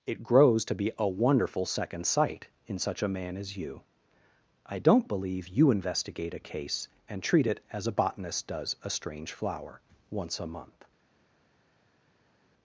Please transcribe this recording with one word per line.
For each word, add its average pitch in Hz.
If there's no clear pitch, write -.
It 117
grows 123
to 107
be 104
a 107
wonderful 98
second 87
sight -
in 98
such -
a 104
man 92
as 101
you. 78
I 101
don't 196
believe 92
you 127
investigate 87
a 80
case -
and 98
treat 151
it 107
as 101
a 113
botanist -
does 78
a 101
strange 78
flower, 80
once 92
a 92
month. 80